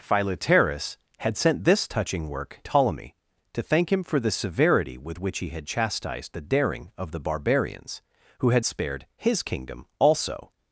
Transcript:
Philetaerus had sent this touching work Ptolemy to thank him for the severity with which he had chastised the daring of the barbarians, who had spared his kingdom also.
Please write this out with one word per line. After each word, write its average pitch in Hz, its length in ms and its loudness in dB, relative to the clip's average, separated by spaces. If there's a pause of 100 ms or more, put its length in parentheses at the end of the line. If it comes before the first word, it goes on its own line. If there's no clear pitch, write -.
Philetaerus 101 960 2 (220)
had 110 180 -2
sent 131 260 2
this 185 240 4
touching 87 420 -2
work 69 340 -8
Ptolemy 92 520 2 (380)
to 117 80 -2
thank 165 300 2
him 190 120 0
for 147 160 0
the 110 120 2
severity 95 680 2
with 80 220 -8
which 92 200 -4
he 85 100 -4
had 76 160 -8
chastised 90 680 -4
the - 80 -8
daring 90 560 -2
of 87 140 -6
the 82 80 -6
barbarians, 78 800 -2 (380)
who 123 100 4
had 120 160 4
spared 69 420 -4 (100)
his - 260 0
kingdom 62 440 -6 (140)
also. - 520 2 (200)